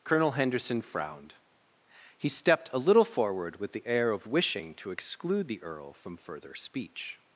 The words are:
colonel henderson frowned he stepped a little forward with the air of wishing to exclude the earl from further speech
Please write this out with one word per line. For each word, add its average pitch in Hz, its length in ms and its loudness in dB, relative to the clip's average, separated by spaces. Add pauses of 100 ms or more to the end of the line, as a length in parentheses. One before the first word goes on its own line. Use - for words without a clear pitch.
colonel 160 280 2
henderson 123 500 0
frowned 76 540 -8 (800)
he 147 120 -2
stepped - 440 4
a 131 40 0
little 196 280 8
forward 95 540 -2
with 101 120 -6
the 110 140 -8
air 120 260 2
of 101 160 -4
wishing 104 480 0
to - 160 -10
exclude - 560 -4
the 110 140 -6
earl 76 320 -10
from 87 240 -12
further 73 380 -12
speech - 680 -10 (140)